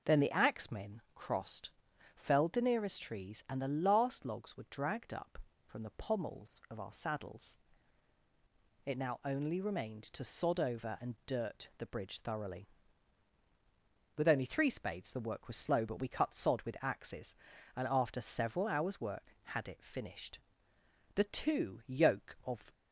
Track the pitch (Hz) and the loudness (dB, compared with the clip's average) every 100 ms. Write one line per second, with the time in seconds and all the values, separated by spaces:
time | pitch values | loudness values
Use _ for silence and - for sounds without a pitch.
0 | - 151 139 175 247 - - 107 101 107 | 6 6 6 4 2 2 -2 -2 -8 -14
1 | _ - - 104 - - - _ _ _ | _ -20 -2 -2 -2 -6 -8 _ _ _
2 | - - - 143 165 240 247 240 208 - | -20 -16 2 4 4 2 2 0 0 -4
3 | - 104 95 110 - 131 135 147 185 208 | -4 -8 -6 -6 -4 -4 -2 2 4 4
4 | 247 - 127 110 - - 120 - 143 220 | 4 -2 -6 -8 -10 -16 -12 -4 -2 -4
5 | - - - - - _ _ - 107 - | -6 -10 -8 -14 -14 _ _ -10 -10 -10
6 | - 214 147 - 107 - - 110 101 - | -2 -2 -2 -8 -14 -18 -14 -10 0 2
7 | 165 151 - - - - _ _ _ _ | 2 0 -6 -8 -8 -8 _ _ _ _
8 | _ _ _ _ _ _ _ _ - 127 | _ _ _ _ _ _ _ _ -6 -4
9 | 127 123 139 139 151 175 202 190 110 107 | -4 -6 -4 -4 -2 -2 -2 -4 -6 -8
10 | - - - - 170 175 139 117 113 104 | -10 -4 0 2 2 2 0 -2 -6 -6
11 | 123 113 - 127 110 - - - 117 113 | -8 -8 -4 -2 -2 -6 -10 -8 -8 -6
12 | 98 - - 110 101 90 101 _ _ _ | -4 -4 -2 -4 -4 -8 -12 _ _ _
13 | _ _ _ _ _ _ _ _ _ _ | _ _ _ _ _ _ _ _ _ _
14 | _ - 156 139 127 - 302 - - 87 | _ 2 6 6 4 2 2 2 -2 -2
15 | - 127 113 104 - - - 131 113 87 | -2 -2 -4 -6 0 2 4 4 2 -4
16 | 131 - 151 - 160 120 - - 135 - | -6 -2 2 4 4 2 -2 -6 -6 -2
17 | - - - - - - - - 127 135 | -4 -2 -4 -6 -20 -20 -12 -6 0 2
18 | 120 - - - 113 170 208 151 175 202 | 2 2 4 4 4 0 0 0 -2 -2
19 | 107 101 - _ - 117 107 85 - 135 | -6 -6 -12 _ -8 -6 -6 -12 -10 -8
20 | 107 - - - _ _ _ _ _ _ | -8 -12 -14 -16 _ _ _ _ _ _
21 | _ - 202 - 294 294 110 104 - 131 | _ 0 2 2 2 0 -2 -6 -8 6
22 | 156 104 - - - 120 - _ _ | 6 6 -6 -10 -6 -6 -10 _ _